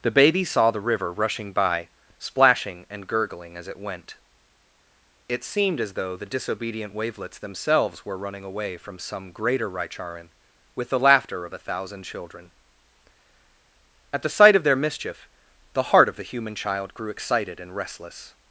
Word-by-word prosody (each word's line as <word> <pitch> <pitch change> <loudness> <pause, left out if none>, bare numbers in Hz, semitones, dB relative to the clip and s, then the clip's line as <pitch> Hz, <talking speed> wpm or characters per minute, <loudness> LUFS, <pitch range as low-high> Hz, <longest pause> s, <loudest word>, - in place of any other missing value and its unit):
The 115 - 0
baby 155 +10 +7
saw 115 -9 +3
the 105 -2 -6
river 100 -5 -1
rushing 105 0 -3
by, 85 -2 +1 0.3
splashing 90 0 +3
and 100 -1 -11
gurgling 85 -6 -4
as 85 0 -12
it - - -11
went. 95 -4 -10 1.1
It 125 0 -3
seemed 200 -5 0
as 100 - -4
though 95 -1 -5
the 105 - -9
disobedient 110 -3 -5
wavelets 110 +1 -7
themselves - - 0
were 95 - -7
running 100 0 -9
away 95 -1 -6
from 95 +2 -14
some 95 +1 -9
greater 115 +4 -1
Raicharan 85 -2 -8 0.5
with 125 -1 -5
the 130 - +1
laughter 135 -9 +5
of 85 - -13
a - - -11
thousand 95 0 -7
children. - - -12 1.6
At - - -3
the - - 0
sight 210 -1 +10
of 190 - +4
their 140 -2 +5
mischief, 150 +2 -4 0.4
the - - -1
heart - - +9
of - - -11
the - - -8
human 110 -3 -8
child 100 -1 -4
grew 110 -2 -7
excited - - -2
and 90 0 -13
restless. - - -10
105 Hz, 165 wpm, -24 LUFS, 95-120 Hz, 1.6 s, sight